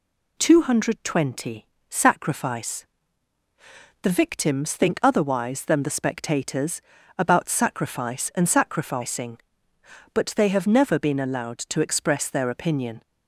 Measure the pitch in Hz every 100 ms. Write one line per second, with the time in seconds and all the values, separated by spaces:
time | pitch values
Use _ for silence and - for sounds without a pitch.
0 | _ _ _ _ - 339 302 233 208 220
1 | - 180 139 123 127 110 _ _ _ -
2 | 262 - - 139 135 117 - - _ _
3 | _ _ _ _ _ _ - - - _
4 | 196 180 330 - 160 135 151 - 185 -
5 | 262 254 143 127 120 139 - 151 143 -
6 | 151 - - 143 - 135 151 - _ _
7 | _ - 180 175 - - 233 - 160 -
8 | 120 127 - - 175 180 - - - 131
9 | 120 - 120 113 _ _ _ _ _ -
10 | _ - - - 208 196 190 233 285 151
11 | 151 139 131 131 117 120 - 160 156 -
12 | - 143 - 143 127 120 170 147 123 113
13 | _ _